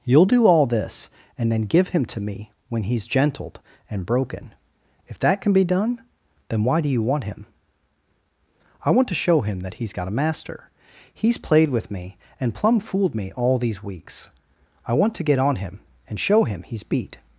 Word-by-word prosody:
"You'll 145 +8 +7
do 235 +2 +5
all 160 -4 +7
this 115 -5 -2 0.3
and 115 -1 0
then 110 -1 0
give 175 - +3
him 170 -8 +1
to - - -6
me 105 +1 -8 0.2
when 115 -2 -2
he's 115 0 -1
gentled 140 +1 -1 0.3
and 95 -4 -5
broken 125 +4 -3 0.5
if - - -14
that 195 +2 +2
can 205 - +2
be 190 0 +5
done? 205 +7 0 0.5
Then 110 -2 0
why 130 +8 +2
do 150 - -1
you 120 -5 +1
want 135 +2 0
him?" 105 - -9 1.4
"I - - 0
want 255 +1 +5
to 180 - -1
show 170 -4 +4
him 100 -3 -4
that 95 +3 -8
he's 110 -3 -6
got 90 0 -5
a 100 - -4
master. 155 +2 -2 0.4
He's 230 +2 +2
played 155 0 +4
with 120 -5 -3
me 90 -1 -9 0.2
and 120 -4 -2
plumb 225 +2 +3
fooled 195 - -1
me 95 -3 -5
all 125 +1 +1
these 115 -4 -3
weeks. 95 -6 -7 0.6
I 115 - -4
want 215 - +3
to - - -4
get 145 -4 +2
on 140 +1 +2
him 95 +1 -8 0.3
and 105 - -6
show 215 +2 +5
him 95 -6 -5
he's 110 0 -7
beat." - - -4
125 Hz, 200 wpm, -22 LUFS, 105-170 Hz, 1.4 s, You'll